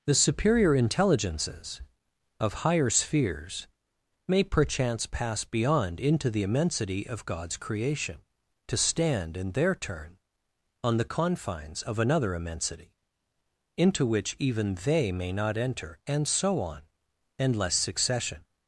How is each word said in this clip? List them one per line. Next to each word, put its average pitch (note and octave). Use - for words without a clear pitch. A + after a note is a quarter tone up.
The C#3+
superior G#3
intelligences A#2
of G#2+
higher D#3
spheres F2+
may F#3+
perchance C3
pass A2+
beyond A2+
into C#3
the G#2
immensity G#2
of A2+
God's E2+
creation, A2+
to A#2
stand G#2
in F#2+
their E3+
turn E2
on A#2
the A2+
confines G2+
of A2
another A#2
immensity, E2+
into E3+
which A2
even A2
they C3
may F2+
not G#2
enter A#2+
and D3
so F#3
on D#2
endless A2
succession. -